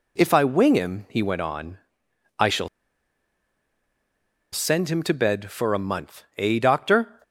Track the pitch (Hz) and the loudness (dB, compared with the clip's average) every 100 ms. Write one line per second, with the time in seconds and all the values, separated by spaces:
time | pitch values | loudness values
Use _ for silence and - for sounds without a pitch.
0 | _ - 170 160 143 143 285 226 90 95 | _ 0 4 4 4 4 4 4 0 -6
1 | 107 117 98 90 82 76 80 95 _ _ | -4 -2 -2 -2 -4 -6 -10 -16 _ _
2 | _ _ _ - 107 - 87 _ _ _ | _ _ _ 0 0 0 -8 _ _ _
3 | _ _ _ _ _ _ _ _ _ _ | _ _ _ _ _ _ _ _ _ _
4 | _ _ _ _ _ - - 160 170 165 | _ _ _ _ _ -8 -2 -2 0 -4
5 | 156 151 110 101 101 - 113 101 98 90 | -2 0 0 -2 -6 -6 -2 -2 -2 -6
6 | 73 - _ - 101 113 127 143 - 214 | -8 -20 _ -4 -2 2 2 0 2 0
7 | 226 _ _ | 0 _ _